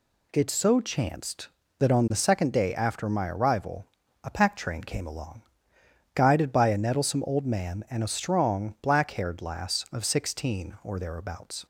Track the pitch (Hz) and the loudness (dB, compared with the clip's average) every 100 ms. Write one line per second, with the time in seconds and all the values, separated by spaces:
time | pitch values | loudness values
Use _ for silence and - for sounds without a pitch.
0 | _ _ _ 147 139 - 202 247 226 - | _ _ _ 0 0 2 4 4 2 -2
1 | 104 - - - - _ _ _ 131 123 | -2 -4 -10 -12 -16 _ _ _ 4 6
2 | 117 117 - 190 151 120 95 - 113 - | 4 2 2 4 2 2 0 0 -2 -2
3 | 107 104 90 87 131 113 87 87 - _ | -2 -2 -2 0 2 2 -4 -12 -14 _
4 | _ _ - - 202 - - 82 - - | _ _ -12 2 2 2 -8 -8 -8 -8
5 | 85 78 78 - _ _ _ _ _ _ | -6 -8 -10 -14 _ _ _ _ _ _
6 | _ - 131 151 147 127 117 101 110 135 | _ 4 6 6 4 4 4 4 0 0
7 | 139 143 135 139 135 107 90 95 - 117 | 0 -2 -2 -2 0 -2 -2 -6 -6 -4
8 | 107 - - 185 131 98 107 - - 147 | -2 -4 0 2 2 2 -4 -6 2 2
9 | 147 - 90 85 85 82 92 - - 117 | 2 -4 -4 -4 -8 -8 -4 -6 -6 -6
10 | 110 147 - - 135 95 87 101 113 95 | -2 -2 -2 -6 -4 -4 -6 -12 -8 -6
11 | 87 82 90 82 - - | -6 -6 -8 -10 -12 -12